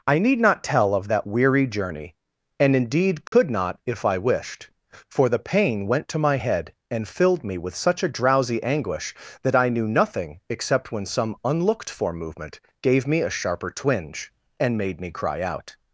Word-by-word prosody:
I 140 +1 +5
need 245 +9 +3
not 215 -3 +5
tell 100 -1 +3
of 100 +1 -3
that 105 -2 0
weary 135 +5 +4
journey, 90 - -6 0.4
and 140 -1 +6
indeed 155 +7 +1
could 245 +2 +4
not, 90 -4 -2
if - - -5
I - - +2
wished; - - -3 0.2
for - - 0
the - - +2
pain 120 - +1
went 145 - 0
to 160 - -3
my 145 -2 +3
head 125 - -2 0.2
and 115 -2 -4
filled 180 - +2
me 95 -3 -5
with 90 +1 -8
such 180 +1 +1
a 185 - +2
drowsy 130 -3 +2
anguish 140 +4 -3 0.3
that 130 0 +2
I 125 0 +5
knew 115 -2 -1
nothing 110 - 0
except 130 +3 -1
when 110 -4 -5
some 110 +3 -2
unlooked 175 +9 0
for 85 - -3
movement 80 -2 -11 0.2
gave 130 0 +3
me 155 +3 +2
a - - -1
sharper - - -3
twinge, - - -3 0.3
and 120 -3 +1
made 95 -4 -4
me 90 - -7
cry - - -4
out. - - -6
125 Hz, 190 wpm, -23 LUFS, 100-150 Hz, 0.4 s, and